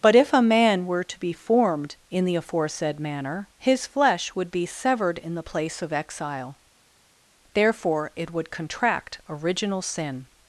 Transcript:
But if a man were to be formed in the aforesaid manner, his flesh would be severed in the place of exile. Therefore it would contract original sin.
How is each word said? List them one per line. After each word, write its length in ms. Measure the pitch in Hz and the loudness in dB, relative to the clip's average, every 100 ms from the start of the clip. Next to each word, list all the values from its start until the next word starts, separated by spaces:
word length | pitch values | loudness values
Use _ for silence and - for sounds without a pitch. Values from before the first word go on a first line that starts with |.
But 140 | 220 | 8
if 180 | 233 285 | 8 6
a 80 | 269 | 4
man 460 | 233 226 233 190 180 | 6 6 4 4 0
were 160 | 175 | -2
to 160 | 180 - | -4 -6
be 120 | 175 | -6
formed 640 | 165 - 233 220 151 147 - _ | -6 2 4 4 0 -6 -12 _
in 160 | 185 | -2
the 100 | 185 | 0
aforesaid 640 | 170 - 170 151 - 156 147 | 0 -2 -2 -2 -2 -4 -4
manner, 500 | 151 143 135 175 196 _ | -6 -6 -6 -8 -10 _
his 260 | 262 262 | 2 2
flesh 480 | - 277 277 175 - | 0 2 2 2 -4
would 160 | 185 175 | -6 -4
be 160 | 180 | -4
severed 540 | 175 - 262 254 185 170 | -4 -2 -2 0 0 -2
in 160 | 165 | -8
the 100 | 170 | -10
place 380 | 160 175 160 - | -6 -4 -4 -6
of 100 | 160 | -4
exile. 640 | 151 151 - 147 139 127 139 _ _ _ _ _ _ _ _ _ | -4 -6 -8 -8 -6 -10 -14 _ _ _ _ _ _ _ _ _
Therefore 580 | 208 214 220 175 156 151 | 2 2 2 0 0 -2
it 180 | - 165 | -8 -6
would 160 | 170 160 | -4 -6
contract 720 | - 160 - 240 185 - - - | -8 -8 -2 0 0 -6 -18 -12
original 540 | 151 165 180 208 190 | -4 -2 -2 -2 -4
sin. 420 | - - 151 131 127 _ | -6 -6 -6 -8 -14 _